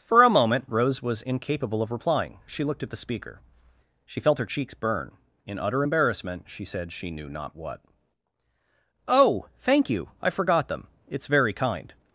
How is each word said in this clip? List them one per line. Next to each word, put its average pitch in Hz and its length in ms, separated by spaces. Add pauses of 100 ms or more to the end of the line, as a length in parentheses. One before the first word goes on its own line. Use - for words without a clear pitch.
For 233 220
a 247 60
moment 131 380
Rose 127 360
was 120 180
incapable 127 600
of 110 100
replying; 117 560
she - 160
looked 143 180
at 135 80
the - 80
speaker; - 440 (640)
she - 160
felt 147 200
her 117 80
cheeks - 260
burn; 104 380 (340)
in 101 140
utter 107 240
embarrassment 127 680
she - 180
said 87 280
she 90 180
knew 76 180
not 73 280
what. 78 260 (1300)
'Oh! 247 400 (100)
thank 277 320
you! 92 220 (100)
I - 80
forgot 170 400
them. 71 200 (200)
It's - 200
very 131 260
kind.' 104 400 (200)